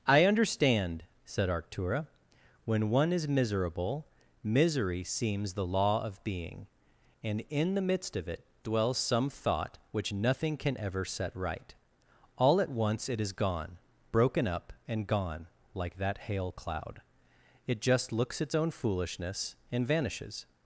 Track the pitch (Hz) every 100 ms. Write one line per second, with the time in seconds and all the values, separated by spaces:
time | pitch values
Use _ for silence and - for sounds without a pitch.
0 | - 143 185 214 220 - 139 110 90 82
1 | - _ - - 95 85 - - 90 127
2 | 156 _ _ _ - _ - 110 107 123
3 | 160 175 151 139 120 101 90 82 92 143
4 | - _ _ _ 107 120 170 147 95 87
5 | 90 - 113 101 101 95 90 95 101 107
6 | 110 95 110 90 85 95 98 _ _ _
7 | _ _ 110 104 - 147 170 196 185 185
8 | - 101 87 85 _ _ 110 110 113 131
9 | - 117 135 - 113 80 85 - _ 110
10 | - 101 117 135 156 151 147 127 101 95
11 | 92 - 92 92 90 82 - - _ _
12 | _ _ - - 131 180 185 117 107 110
13 | - 113 104 - 98 85 80 90 _ _
14 | _ 113 117 170 113 87 - - - 113
15 | 101 104 90 78 85 _ _ 95 87 90
16 | 98 - - 98 90 - - 78 - -
17 | _ _ _ _ _ - - 113 127 127
18 | - 113 127 - 151 156 160 - 113 92
19 | 87 - 87 101 - - _ 123 123 160
20 | 135 - 104 - - _